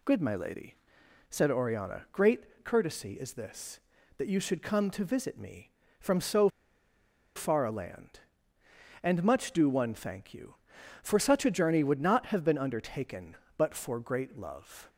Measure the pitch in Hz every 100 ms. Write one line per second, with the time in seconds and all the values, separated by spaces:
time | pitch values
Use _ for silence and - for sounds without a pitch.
0 | - 269 131 98 - - - _ _ _
1 | _ _ _ - 147 127 123 110 95 98
2 | - - 208 240 - _ - 233 170 -
3 | 101 - 131 - 107 - - - _ _
4 | _ - 202 190 - 180 - 214 202 -
5 | 185 262 - - - 92 - _ _ _
6 | - 185 - 214 202 _ _ _ _ _
7 | _ _ _ - - 151 117 110 87 -
8 | - - _ _ _ _ _ - - -
9 | 175 175 190 254 - 170 147 131 117 107
10 | 104 95 - - - - _ - - -
11 | - 208 - 277 269 180 165 165 139 143
12 | 165 240 - 202 160 147 135 117 - -
13 | 127 95 85 - _ - 151 - - 120
14 | 117 127 131 117 82 69 - - -